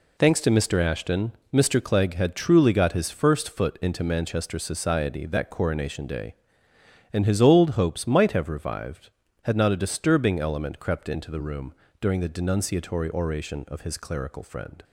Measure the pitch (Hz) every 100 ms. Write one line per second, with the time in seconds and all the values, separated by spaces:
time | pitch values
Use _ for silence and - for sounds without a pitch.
0 | _ _ 151 160 - 110 - 92 82 80
1 | - 90 113 - _ 131 139 127 - 101
2 | 95 85 90 - - 175 135 101 87 92
3 | 80 - 147 151 - - 87 - 90 -
4 | 85 82 82 85 - 80 - 80 85 80
5 | 73 73 78 76 - - 87 78 71 -
6 | 69 62 53 - _ _ _ _ _ _
7 | _ 107 104 101 123 170 165 113 87 -
8 | - 147 214 92 78 73 65 52 58 -
9 | - _ _ _ - 110 107 95 95 -
10 | 160 160 117 87 78 73 73 69 - 85
11 | - 78 - 78 73 71 67 - _ _
12 | 104 95 85 85 90 95 - 92 - 87
13 | 80 - 82 76 - 73 - 73 85 -
14 | - 80 65 - - 62 50 - -